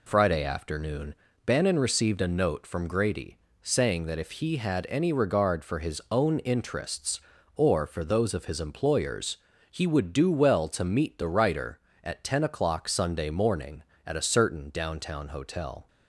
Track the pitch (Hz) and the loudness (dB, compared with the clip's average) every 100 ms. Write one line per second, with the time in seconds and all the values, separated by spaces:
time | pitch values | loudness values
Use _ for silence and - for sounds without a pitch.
0 | - 104 104 80 69 67 - 76 78 73 | 2 4 4 4 -2 -6 -6 -6 -4 -6
1 | 73 - _ _ - 131 190 170 123 - | -8 -12 _ _ 0 2 4 2 2 2
2 | 110 101 90 87 90 73 - 90 85 90 | 0 2 0 2 0 0 -6 -6 -2 0
3 | 104 98 62 - _ _ - - 123 85 | 0 -2 -10 -18 _ _ -2 2 2 0
4 | 80 80 80 - 160 156 110 92 92 131 | -2 -4 -6 -6 -4 -2 -2 -2 -2 -2
5 | 170 139 98 101 98 85 - 80 82 76 | 0 0 2 2 2 0 -4 -6 -4 -6
6 | - 117 156 156 127 123 - - - - | -2 0 2 0 0 -2 -2 -8 -8 -8
7 | - - - - _ - 147 85 73 - | -6 -8 -12 -20 _ 2 4 4 0 -6
8 | 78 110 113 90 - 80 78 - 139 139 | 0 2 2 -2 -4 -6 -6 -2 2 2
9 | 71 53 - - _ _ _ - 180 151 | 0 -6 -8 -10 _ _ _ -2 2 2
10 | 90 92 180 147 143 95 80 - 90 110 | 2 4 4 6 6 4 2 -2 0 2
11 | 156 - 85 95 110 73 60 - _ _ | 0 -2 0 4 2 2 -6 -12 _ _
12 | - - - 135 151 - 87 80 - - | -10 -8 -2 0 0 0 -2 0 -4 -2
13 | 87 82 76 82 110 82 71 76 - _ | -2 -2 -4 0 0 0 -6 -16 -20 _
14 | - 80 - 120 - 78 71 82 80 80 | -10 -6 0 2 2 0 -8 -6 -6 -6
15 | - 73 73 71 69 87 73 - - _ | -8 -8 -8 -10 -10 -8 -8 -12 -20 _